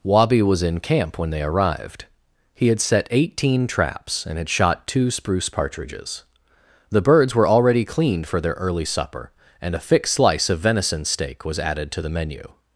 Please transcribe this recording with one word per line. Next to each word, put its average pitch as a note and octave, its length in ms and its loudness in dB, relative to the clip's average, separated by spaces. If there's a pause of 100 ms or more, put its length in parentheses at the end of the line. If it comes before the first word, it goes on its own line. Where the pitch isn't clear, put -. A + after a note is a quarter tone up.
Wabi A2+ 380 4
was G2 220 2
in E2+ 160 0
camp G#2+ 400 -2
when E2 100 -2
they D#2 140 -4
arrived. E2+ 600 -2 (500)
He B2 120 0
had A2+ 140 2
set - 300 0
eighteen B2+ 560 0
traps - 580 -4
and D#2+ 120 -6
had E2 120 -6
shot - 380 0
two B2 240 0
spruce - 380 -4
partridges. - 760 -6 (640)
The G#2 120 2
birds C#3 340 4
were A2 120 4
already A#2+ 360 4
cleaned G2+ 440 -2
for F2+ 120 -2
their E2 160 -2
early F2 300 -4
supper, C2 460 -6 (300)
and F2 140 -6
a E2+ 40 -6
thick - 280 0
slice F#2 420 2
of E2+ 120 0
venison F#2+ 420 0
steak C#2+ 420 -6
was D#2+ 140 -4
added D2+ 320 -4
to - 120 -6
the D#2 80 -6
menu. D#2+ 440 -6 (220)